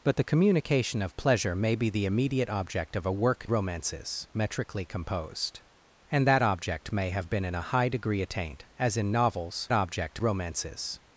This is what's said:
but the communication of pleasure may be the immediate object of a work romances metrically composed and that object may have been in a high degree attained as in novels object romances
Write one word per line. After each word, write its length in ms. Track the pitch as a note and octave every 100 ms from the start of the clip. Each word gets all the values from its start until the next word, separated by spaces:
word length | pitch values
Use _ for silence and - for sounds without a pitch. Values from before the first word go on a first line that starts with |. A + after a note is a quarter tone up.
but 120 | C#3
the 80 | -
communication 760 | - D3+ G3+ F3 - C#3 A#2 A2+
of 140 | F#2
pleasure 400 | - C#3+ A#2+ G2
may 200 | F2+ A2
be 140 | A2+ A2+
the 160 | G2+
immediate 440 | G2 G#2+ C3+ C3 B2
object 460 | G2+ F2+ F#2 E2
of 100 | G#2
a 60 | F#2
work 400 | G2 A#2+ B2+ -
romances 800 | A2+ F#2+ E2+ - A#1 - - - A2
metrically 500 | G#2+ - A#2+ G#2 F2
composed 760 | - E2 F#2 D#2+ - - - - - _ _ -
and 160 | C#3+ C3+
that 160 | C3+
object 500 | A2+ F#2+ - E2 -
may 180 | G#2 F#2+
have 200 | F#2+ F2
been 160 | G#2
in 100 | F#2
a 60 | F2
high 280 | - B2+ B2
degree 320 | A#2+ A2 G2+
attained 440 | F2+ G#2 D#2+ C2+ - -
as 200 | B2 G#2+
in 140 | G2+
novels 580 | A#2 A#2+ F#2+ E2+ - -
object 500 | A2+ F#2 - E2 -
romances 760 | A2+ G2 F2 D#2+ - - - - -